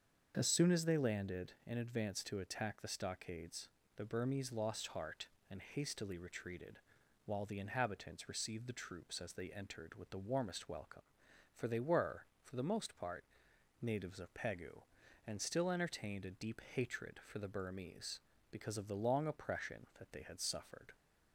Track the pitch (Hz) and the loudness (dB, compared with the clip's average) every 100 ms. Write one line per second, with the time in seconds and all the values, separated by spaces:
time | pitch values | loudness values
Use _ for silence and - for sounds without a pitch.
0 | _ _ _ - 131 - 175 175 165 160 | _ _ _ 2 4 8 8 8 6 6
1 | 123 104 98 90 92 - - 117 117 120 | 6 4 2 0 -4 -8 -4 -2 0 0
2 | 107 92 - 104 92 - 110 - 110 - | 2 0 -2 -4 -2 -2 -2 -2 -4 0
3 | 98 92 - 85 85 - - _ _ - | 0 -2 -4 -6 -6 -8 -10 _ _ -8
4 | 107 117 123 139 127 117 110 110 - 92 | 0 2 4 2 0 0 0 0 -4 -4
5 | 80 - - - _ 90 - - 143 - | -4 -6 -12 -14 _ -10 -4 -2 -2 -2
6 | 101 87 87 - 90 87 - - _ - | -2 -4 -4 -8 -6 -8 -8 -14 _ -20
7 | _ _ - 101 101 101 101 127 120 95 | _ _ 0 0 2 -2 0 4 4 2
8 | - 85 - - - 110 120 - - 90 | -6 -8 -6 -4 -2 -4 -4 -6 -6 -8
9 | - - 87 - 90 101 101 - 82 - | -6 -6 -4 -4 -4 -4 -6 -8 -8 -10
10 | 90 95 98 131 110 - - 78 - - | -6 -6 2 2 2 -4 -4 -6 -6 -16
11 | _ _ - - - - 117 117 135 165 | _ _ -20 -20 -20 -4 2 2 6 6
12 | 87 - - _ - 123 143 220 - - | 6 -2 -12 _ -6 0 2 2 -2 -4
13 | 87 87 _ - - - _ _ 120 107 | -4 -4 _ -20 -20 -20 _ _ 2 2
14 | 90 95 87 - 117 90 76 - - - | 0 -6 -10 -2 -2 -2 -6 -12 -18 -20
15 | - - - 104 - 165 175 180 175 - | -20 -12 -6 -2 2 2 4 4 2 0
16 | 104 101 92 92 110 - - - 120 - | -2 -2 -4 -4 -4 -4 -2 0 2 0
17 | - - - 107 101 98 92 95 87 - | -6 -10 -8 -6 -2 0 -2 -2 -6 -8
18 | - - - - - - - 107 101 101 | -8 -8 -10 -20 -12 -6 -2 -2 0 2
19 | 117 135 156 - - 87 - 55 - - | 6 6 4 -2 0 0 -2 -8 -14 -16
20 | - 78 - 85 - 80 - - - - | -12 -10 -10 -4 -2 -2 -6 -14 -14 -20
21 | _ _ _ | _ _ _